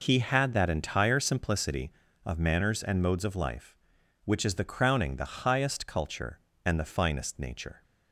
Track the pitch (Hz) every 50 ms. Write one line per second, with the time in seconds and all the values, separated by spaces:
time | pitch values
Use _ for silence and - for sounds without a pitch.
0 | - - 131 127 117 - 135 131 135 131 113 104 92 85 82 78 - - - 98
1 | 101 113 123 139 - - 135 127 - - 107 - - - 69 67 - 76 _ _
2 | _ _ _ _ _ - 82 80 82 82 80 87 98 104 113 - - - 98 92
3 | 87 87 92 87 98 104 95 95 78 65 58 - - - _ _ _ _ _ _
4 | _ _ _ _ _ - 104 - - 107 95 - 98 - - - 131 127 135 131
5 | 90 67 67 64 64 - - - - 127 127 131 139 139 - - - - - 90
6 | 76 - - - - 60 - _ _ _ _ _ _ 90 85 80 76 - - -
7 | 90 82 73 67 - - - - 71 62 62 - - - - - _ _ _ _
8 | _ _